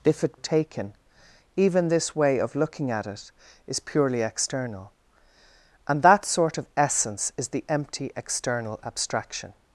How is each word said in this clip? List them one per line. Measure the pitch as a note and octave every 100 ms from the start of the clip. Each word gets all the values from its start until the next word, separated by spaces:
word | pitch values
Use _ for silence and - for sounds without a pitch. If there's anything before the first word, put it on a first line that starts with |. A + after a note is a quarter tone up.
If | D3+ D#3
it | D3+
taken, | - - D#3+ D#3 - G2+ - _ _ - _ _
even | - F#3+ F3+ E3+
this | E3 -
way | D#3 C#3+ C3
of | A#2
looking | C#3+ - - C#3
at | A2 G#2
it | G2+ - _ - -
is | - C3
purely | - D#3 C#3 B2
external, | A2 - - C3+ B2 G2 G2 _ _ _ _ _ _ _ _ _ -
and | C#3+
that | E3+ G3+
sort | - - D#3+ D#3
of | B2+ -
essence | D3 - A2+ G2+ - -
is | B2+
the | C3+ -
empty | D3+ C#3+ - C#3 -
external | - - - A#2+ A2 G#2+
abstraction. | B2 - - A#2 - - F#2+ - _